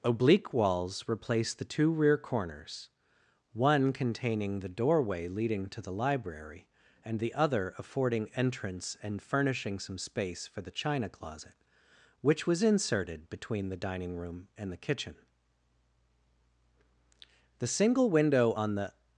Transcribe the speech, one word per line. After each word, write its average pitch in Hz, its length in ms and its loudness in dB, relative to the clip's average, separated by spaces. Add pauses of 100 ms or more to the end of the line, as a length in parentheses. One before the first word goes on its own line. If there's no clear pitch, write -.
Oblique 127 480 4
walls 95 560 2
replace 113 460 0
the - 120 -8
two 156 260 2
rear 151 260 4
corners, 87 720 -6 (640)
one 135 400 4
containing 110 640 -2
the 95 100 -6
doorway 107 580 0
leading 101 400 -2
to - 140 -10
the 95 100 -8
library, 92 760 -4 (400)
and 113 140 -4
the 113 160 -2
other 131 420 0
affording 117 580 -2
entrance 123 680 -4
and 104 180 -6
furnishing 131 560 -2
some 95 220 -8
space - 480 -6
for - 140 -10
the 85 80 -12
china 135 400 -4
closet - 440 -14 (680)
which 156 240 2
was 170 160 2
inserted 95 720 2
between 101 380 -4
the 95 80 -6
dining 90 380 -4
room 87 400 -8
and 101 160 -6
the 87 60 -8
kitchen. - 380 -6 (2500)
The - 100 -4
single 240 440 4
window 139 420 6
on 104 240 0
the 101 180 -4 (240)